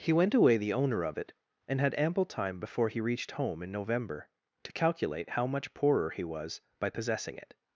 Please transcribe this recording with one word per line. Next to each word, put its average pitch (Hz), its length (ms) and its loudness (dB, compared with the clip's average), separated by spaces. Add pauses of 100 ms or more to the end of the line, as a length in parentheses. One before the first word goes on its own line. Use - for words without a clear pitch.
He - 100 0
went 175 220 4
away 147 240 8
the 104 160 0
owner 120 300 2
of 78 160 -2
it, - 120 -8 (360)
and 135 120 0
had 139 140 2
ample 170 320 0
time 95 340 -4
before 113 300 0
he 113 100 -4
reached 117 340 -2
home 92 280 -2
in 90 100 -6
November, 101 580 -4 (340)
to - 80 -12
calculate 87 600 0
how 123 140 0
much 139 300 -6
poorer 117 340 2
he - 140 -6
was 82 360 -6 (200)
by 101 100 0
possessing 113 480 -4
it. - 160 -18 (220)